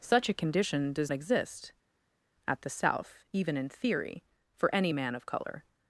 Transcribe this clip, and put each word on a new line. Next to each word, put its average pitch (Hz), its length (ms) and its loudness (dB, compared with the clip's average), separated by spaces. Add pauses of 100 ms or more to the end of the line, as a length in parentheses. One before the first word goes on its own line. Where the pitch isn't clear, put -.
Such 247 260 4
a 202 40 0
condition 151 600 0
does 143 180 0
exist, 147 600 -2 (760)
at - 160 -2
the - 80 -6
South, - 600 -2
even 170 240 0
in 135 120 -2
theory, - 540 -2 (320)
for - 180 2
any 190 200 4
man 135 260 -2
of 123 80 -10
color. - 400 -6 (260)